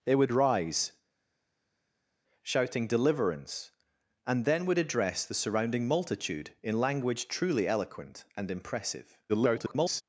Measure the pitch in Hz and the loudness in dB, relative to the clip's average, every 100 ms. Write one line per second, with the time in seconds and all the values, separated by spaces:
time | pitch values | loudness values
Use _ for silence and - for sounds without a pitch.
0 | - 135 131 120 139 110 82 80 - _ | 4 4 6 4 4 2 0 -2 -4 _
1 | _ _ _ _ _ _ _ _ _ _ | _ _ _ _ _ _ _ _ _ _
2 | _ _ _ _ - 135 123 127 110 117 | _ _ _ _ -2 0 0 -2 0 2
3 | 135 147 101 76 71 - - _ _ _ | 2 4 0 0 -8 -14 -14 _ _ _
4 | _ _ - 127 117 165 185 175 160 120 | _ _ -2 0 2 0 2 0 0 0
5 | 95 87 - 104 117 107 113 120 120 165 | 0 -2 -6 -4 0 0 0 0 0 0
6 | 175 101 - 78 73 _ 110 110 127 143 | 0 -4 -4 -6 -8 _ -4 0 0 0
7 | 123 117 - - 185 135 90 107 90 - | -2 -4 -6 -4 0 2 2 0 -2 -8
8 | 71 - - - 95 92 - 117 - 65 | -14 -18 -16 -8 -6 -6 -6 -6 -6 -10
9 | - _ - 107 123 113 - 139 175 - | -14 _ -2 2 2 2 -2 -2 -2 -2